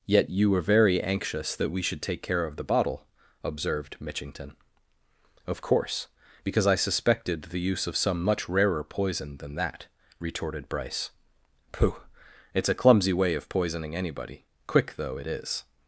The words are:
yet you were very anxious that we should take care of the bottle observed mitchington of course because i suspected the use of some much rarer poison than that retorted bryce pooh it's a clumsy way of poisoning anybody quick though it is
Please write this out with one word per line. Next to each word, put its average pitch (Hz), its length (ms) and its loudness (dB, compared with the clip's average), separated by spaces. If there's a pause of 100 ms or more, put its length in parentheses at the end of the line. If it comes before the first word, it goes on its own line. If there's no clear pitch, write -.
yet 98 260 4
you 101 180 4
were 92 120 4
very 101 380 4
anxious 90 560 -4
that 85 160 -2
we 92 100 -2
should 87 200 -4
take 90 220 -6
care 87 240 -2
of 76 80 -10
the 78 80 -8
bottle 73 420 0 (380)
observed 76 560 -4
mitchington 71 560 -10 (920)
of - 160 -4
course - 460 0 (380)
because 98 220 2
i 95 100 6
suspected 92 680 0
the 92 160 -6
use 92 260 -2
of 82 120 -4
some 87 260 0
much 104 240 0
rarer 92 380 2
poison 82 540 -4
than 73 160 -10
that 85 340 -6 (320)
retorted 78 480 -6
bryce - 420 -6 (640)
pooh - 280 2 (540)
it's 95 140 2
a 95 100 0
clumsy 101 340 6
way 87 220 2
of 73 140 -6
poisoning 82 480 -2
anybody 73 480 -6 (220)
quick - 280 0
though 69 220 -6
it 71 100 -8
is - 380 -6 (220)